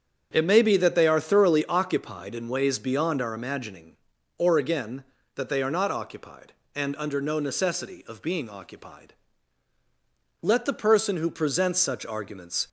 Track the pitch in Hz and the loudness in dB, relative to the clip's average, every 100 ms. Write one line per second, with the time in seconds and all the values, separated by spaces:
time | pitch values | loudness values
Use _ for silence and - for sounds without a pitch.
0 | _ _ _ 160 165 214 220 196 175 170 | _ _ _ 0 6 6 6 4 4 4
1 | 160 156 - 202 196 156 151 170 185 143 | 4 4 4 4 6 4 2 -2 0 -4
2 | - 92 95 117 117 131 139 120 127 131 | -4 -12 -8 -8 -4 0 0 0 -2 0
3 | 165 147 117 113 123 139 113 92 82 _ | 0 -2 -4 -6 -6 -8 -8 -14 -20 _
4 | _ _ _ _ 175 160 139 160 110 131 | _ _ _ _ 2 2 2 -4 -4 -10
5 | - _ _ - 127 139 131 165 196 127 | -12 _ _ -8 -4 -2 0 0 -2 -2
6 | - 104 - 65 - _ _ 143 139 143 | -8 -12 -16 -20 -20 _ _ -6 -6 -4
7 | 151 139 143 156 147 - 185 160 113 95 | -4 -4 -2 -2 -4 -2 -2 -2 -10 -14
8 | - 110 156 185 113 101 90 95 - 73 | -14 -10 -6 -6 -6 -12 -16 -18 -18 -20
9 | - _ _ _ _ _ _ _ _ _ | -20 _ _ _ _ _ _ _ _ _
10 | _ _ _ _ 170 240 247 - 214 214 | _ _ _ _ 0 2 0 -2 4 4
11 | 208 180 165 - 156 143 185 175 - 123 | 4 0 -2 0 -2 2 0 0 -2 -4
12 | - 107 95 98 87 - - | -6 -8 -8 -12 -6 -6 -4